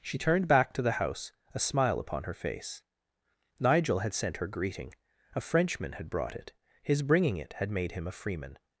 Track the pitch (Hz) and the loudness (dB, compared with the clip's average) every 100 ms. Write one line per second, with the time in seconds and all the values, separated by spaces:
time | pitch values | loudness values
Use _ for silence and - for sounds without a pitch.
0 | - 143 - 175 175 139 127 - 120 - | -6 0 4 4 6 6 6 0 0 2
1 | 78 69 - _ _ - - 139 127 71 | -2 -2 -10 _ _ -4 -2 2 2 0
2 | - 69 - - 73 50 - - _ _ | -2 -6 -6 -6 -4 -6 -10 -16 _ _
3 | _ _ _ _ _ _ 123 160 165 95 | _ _ _ _ _ _ 4 4 4 0
4 | 104 - 92 - 90 98 95 - 64 - | 0 -2 -4 -2 -4 -2 -4 -4 -12 -14
5 | _ _ _ - - 165 180 - 69 - | _ _ _ -8 0 2 2 -2 -6 -6
6 | 80 82 60 - - _ _ _ - 147 | -6 -4 -4 -6 -14 _ _ _ -2 0
7 | 139 165 165 90 71 - 101 101 87 92 | 4 4 4 -2 -8 -4 -2 0 -2 -4
8 | 82 - 107 87 67 69 _ _ | -6 -6 -6 -6 -8 -14 _ _